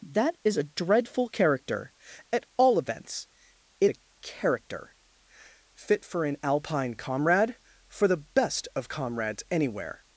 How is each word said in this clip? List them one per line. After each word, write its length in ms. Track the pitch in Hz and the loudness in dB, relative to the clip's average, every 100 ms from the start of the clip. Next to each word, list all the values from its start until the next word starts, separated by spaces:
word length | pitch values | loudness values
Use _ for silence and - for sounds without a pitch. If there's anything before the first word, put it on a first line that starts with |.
"That 360 | 170 143 277 349 | -2 0 0 0
is 140 | 214 196 | 0 0
a 60 | |
dreadful 640 | 143 - 175 220 240 - 247 | -4 -6 2 2 2 -4 -2
character." 640 | - 170 139 - 104 113 _ - - _ | 2 2 2 -2 -6 -6 _ -20 -20 _
"At 120 | 233 - - | -4 -4 4
all 220 | 262 202 | 4 4
events, 480 | 127 107 - - - _ _ _ _ _ | 0 -8 -10 -12 -14 _ _ _ _ _
it 120 | 196 | 2
a 80 | - _ _ | 2 _ _
character." 760 | - - 185 120 _ 87 - _ _ _ _ - - _ _ | -18 -4 -2 -2 _ -14 -14 _ _ _ _ -20 -20 _ _
"Fit 300 | - - 208 | -20 -2 -2
for 200 | - 175 | 0 -4
an 120 | 151 139 | -4 -2
Alpine 520 | 147 147 - 151 127 | 0 -2 0 -4 -4
comrade?" 640 | 110 - 135 156 185 226 - _ _ _ | -6 -6 -2 2 4 2 -2 _ _ _
"For 200 | - 202 | 0 2
the 100 | 175 | 2
best 500 | 143 269 214 - - | 0 0 0 -4 -6
of 140 | 135 123 | -8 -6
comrades 560 | - 127 117 110 107 - | -6 -4 -4 -4 -6 -4
anywhere." 540 | 170 139 101 80 - _ | 0 0 -2 -10 -12 _